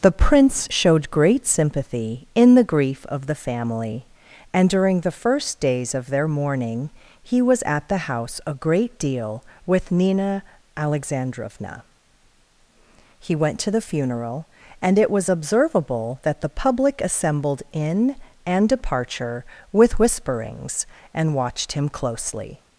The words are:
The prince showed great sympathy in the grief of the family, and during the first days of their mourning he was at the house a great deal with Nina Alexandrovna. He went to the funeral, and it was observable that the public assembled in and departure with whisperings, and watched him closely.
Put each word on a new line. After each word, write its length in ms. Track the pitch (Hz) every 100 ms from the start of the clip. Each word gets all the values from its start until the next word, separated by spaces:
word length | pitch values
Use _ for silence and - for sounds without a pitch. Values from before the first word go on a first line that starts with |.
The 100 | 190
prince 560 | - - 285 269 - -
showed 400 | - 185 160 143
great 340 | 160 156 247
sympathy 840 | - - 151 143 - 120 110 120 - 226
in 180 | 247
the 80 | 247
grief 420 | 220 156 135 135 -
of 180 | 143 135
the 80 |
family, 720 | 147 - 120 117 113 113 113 - _ _ - -
and 160 | 180 185
during 300 | 190 190 180
the 100 | 170
first 480 | - 233 285 - -
days 340 | 143 123 123
of 180 | 131 123
their 180 | 139 156
mourning 640 | 147 143 135 117 117 151 - - _
he 220 | - 247
was 220 | 247 247
at 240 | - 147 -
the 180 | 196 -
house 340 | 120 120 - -
a 80 |
great 420 | 139 160 175 233 -
deal 420 | 147 127 110 107 - - -
with 240 | 185 -
Nina 540 | 175 185 190 196 196 - _ _ -
Alexandrovna. 1040 | 151 147 139 135 131 120 107 - 104 - - _ _ _ _ _ _ _ _ _ _ _ _ _
He 160 | -
went 240 | 160 156 220
to 140 | -
the 80 | 220
funeral, 680 | - 156 131 120 117 131 - _ - -
and 200 | 185 196
it 100 | 214
was 200 | 202 185
observable 920 | 175 151 220 320 190 139 120 113 131
that 180 | 156 143
the 80 | 151
public 520 | - 269 247 277 -
assembled 640 | 180 - 160 147 143 139 -
in 460 | 156 151 185 247 277 - _
and 240 | 180 185 214
departure 760 | 254 - 131 120 - 120 120 - - -
with 260 | 202 233 -
whisperings, 880 | 233 - - 120 110 - - - - - -
and 220 | - 160
watched 380 | 143 123 - -
him 140 | 147 143
closely. 680 | - 127 113 - 110 104 147 _